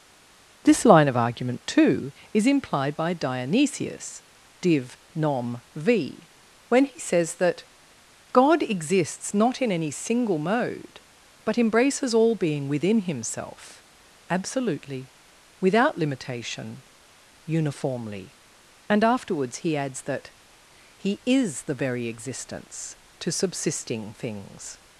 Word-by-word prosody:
This 300 -2 +6
line 155 -10 +10
of 125 - -2
argument, 120 +1 -2
too, 140 - +3 0.2
is 215 +4 +3
implied 150 - +1
by 165 +3 -2
Dionysius 150 - -2 0.4
(Div. 150 -9 +1 0.2
Nom. 120 -6 -2
v), 195 +11 0 0.4
when 255 +3 +6
he 270 - -13
says 170 -2 0
that, 180 -2 0 0.7
"God 290 +7 +6
exists 185 - -1
not 245 +5 +2
in 245 - +1
any 165 -4 -2
single 230 - -1
mode, 195 +11 -4 0.4
but 220 0 -1
embraces 245 +3 +3
all 230 0 +5
being 150 -8 -2
within 175 +10 +2
Himself, 155 - -7 0.5
absolutely, 170 - -4 0.5
without 225 +11 +4
limitation, 125 -5 -6 0.6
uniformly;" 130 - -4 0.5
and 210 +1 +3
afterwards 180 - 0
he 160 -3 0
adds 140 -2 -5
that, - - -7 0.7
"He 200 +1 -4
is 250 - +1
the 155 - -5
very 125 -3 -3
existence 115 +2 -10 0.2
to 175 - -4
subsisting 150 - -3
things." 105 -7 -11
165 Hz, 110 wpm, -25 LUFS, -, 0.7 s, line